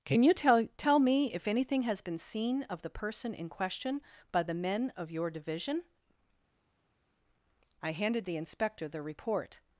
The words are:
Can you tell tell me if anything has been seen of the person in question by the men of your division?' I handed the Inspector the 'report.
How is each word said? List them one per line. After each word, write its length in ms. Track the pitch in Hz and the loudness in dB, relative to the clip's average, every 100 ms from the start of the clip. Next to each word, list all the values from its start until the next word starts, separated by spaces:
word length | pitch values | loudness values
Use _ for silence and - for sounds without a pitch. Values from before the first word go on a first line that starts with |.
Can 200 | - 226 | 2 6
you 100 | 269 | 6
tell 320 | 370 285 233 226 - | 6 6 6 4 -2
tell 220 | 294 294 | 4 6
me 320 | 254 269 285 | 6 4 2
if 160 | - 214 | -2 -2
anything 360 | 226 262 269 | 0 0 0
has 180 | 233 196 | 0 -4
been 160 | - 165 | -4 -8
seen 460 | - 214 226 262 | -6 -4 -2 -2
of 180 | - 175 | -4 -8
the 80 | 156 | -8
person 460 | - 208 214 214 | -6 -6 -6 -6
in 140 | 202 165 | -6 -8
question 520 | - 185 - 262 285 - - _ | -4 -6 -4 -4 -6 -8 -20 _
by 100 | 180 | -2
the 120 | 165 | 0
men 360 | 170 180 208 254 - | -2 -2 -2 -4 -6
of 140 | 160 | -6
your 180 | 160 170 | -4 -4
division?' 540 | 156 151 160 277 320 - _ _ _ _ _ _ _ _ _ _ _ _ _ _ _ _ _ _ _ | -4 -6 -6 -2 -4 -4 _ _ _ _ _ _ _ _ _ _ _ _ _ _ _ _ _ _ _
I 120 | 160 | -10
handed 320 | 156 208 233 | -4 -2 -2
the 100 | 185 | -2
Inspector 500 | 165 165 - 214 - 156 | -6 -6 -4 -4 -2 -8
the 120 | 156 | -6
'report. 600 | 151 151 - 202 - - _ | -8 -8 -4 -4 -4 -16 _